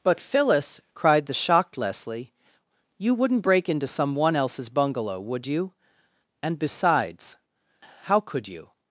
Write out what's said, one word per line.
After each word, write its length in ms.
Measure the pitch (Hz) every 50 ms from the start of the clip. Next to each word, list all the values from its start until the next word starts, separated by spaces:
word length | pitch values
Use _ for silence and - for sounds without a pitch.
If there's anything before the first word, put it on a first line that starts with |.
| _
"But 160 | 185 165 -
Phyllis!" 640 | - - - 269 285 262 175 143 143 - - - _ _ _
cried 320 | - - 160 151 156 147
the 60 | 143 131
shocked 440 | - - - 170 170 180 _ -
Leslie. 560 | 127 113 98 98 - - 117 113 117 131 _ _ _ _ _ _ _ _ _ _ _ _ _ _
"You 160 | _ 185 233 254
wouldn't 300 | 226 254 254 254 233 180
break 260 | 190 185 185 175 -
into 180 | 156 147 139
some 280 | 131 - - 147 143 139
one 200 | 143 156 160 165
else's 340 | 147 135 127 - - 127 113
bungalow, 500 | 123 143 143 143 131 123 110 104 95 92
would 280 | 98 110 127 123 120
you? 260 | 135 147 165 185 185 _ _ _ _ _ _ _ _ _ _ _ _ _ _
And 160 | - 160 170
besides, 800 | 151 160 143 - - - 175 160 135 107 87 85 _ - - - _ _ _ _ _ _ _ _ _ - - - - -
how 160 | - 196 214
could 280 | 208 - - 135 101
you?" 240 | 95 92 80 80 _ _ _ _ _